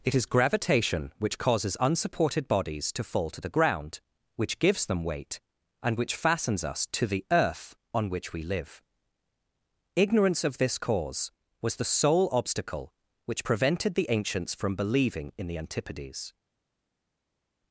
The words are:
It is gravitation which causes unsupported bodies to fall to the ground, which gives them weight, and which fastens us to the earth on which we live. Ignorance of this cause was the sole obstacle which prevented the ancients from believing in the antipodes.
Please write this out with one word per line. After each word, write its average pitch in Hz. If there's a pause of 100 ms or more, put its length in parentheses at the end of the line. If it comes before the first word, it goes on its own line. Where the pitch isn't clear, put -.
It 123
is 123
gravitation 123
which 107
causes 107
unsupported 151
bodies 80
to 117
fall 87
to -
the 87
ground, 95 (360)
which -
gives 196
them 87
weight, 80 (440)
and 117
which 117
fastens 127
us 71
to -
the 98
earth 127 (180)
on 107
which 90
we 85
live. 85 (1160)
Ignorance 196
of 139
this 127
cause 82 (300)
was 117
the -
sole 170
obstacle - (320)
which -
prevented 143
the 185
ancients 104
from 98
believing 104
in 92
the 85
antipodes. - (1400)